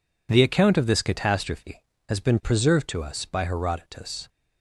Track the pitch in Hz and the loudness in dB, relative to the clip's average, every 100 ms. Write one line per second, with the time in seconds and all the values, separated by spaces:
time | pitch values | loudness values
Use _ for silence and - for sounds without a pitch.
0 | _ _ - 117 127 - 202 180 113 110 | _ _ 2 4 4 4 4 4 2 0
1 | - 95 107 101 - 85 - - _ _ | 0 -2 0 0 -2 -10 -12 -20 _ _
2 | _ 104 - 117 - 113 127 165 - 90 | _ -2 0 0 2 0 2 2 0 -8
3 | 73 - - 92 87 87 87 85 _ - | -8 -10 -6 -6 -4 -4 -4 -6 _ -18
4 | - - - _ _ _ | -14 -14 -14 _ _ _